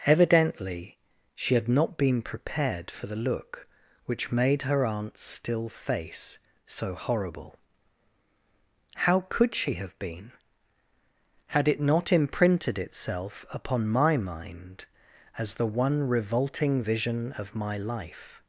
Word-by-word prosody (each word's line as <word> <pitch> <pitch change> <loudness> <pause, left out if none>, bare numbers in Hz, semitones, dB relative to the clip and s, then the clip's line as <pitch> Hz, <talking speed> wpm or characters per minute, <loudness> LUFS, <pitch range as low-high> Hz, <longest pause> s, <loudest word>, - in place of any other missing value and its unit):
Evidently 150 - +4 0.4
she - - 0
had 120 -2 +2
not 150 +7 +2
been 130 -4 +3
prepared 115 - -4
for - - -10
the 105 - -7
look 120 +3 -4 0.4
which - - -3
made 130 +4 +3
her 140 -1 +2
aunt's 105 -1 -5
still 115 -1 -2
face - - -4 0.3
so - - -3
horrible. - - -5 1.4
How 180 +1 +3
could 235 0 +3
she - - 0
have 95 +1 -9
been? 95 +4 -9 1.2
Had 145 0 +2
it 150 -1 +3
not 160 +6 +3
imprinted 175 +2 +4
itself 95 +3 -2
upon 125 -5 -2
my 145 +8 +4
mind 90 - -7 0.5
as 110 -3 -2
the 120 - 0
one 135 +6 +1
revolting 125 +4 +1
vision 115 +2 -1
of 105 0 -9
my 105 -1 -3
life? 105 -3 -8
120 Hz, 125 wpm, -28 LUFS, 105-145 Hz, 1.4 s, Evidently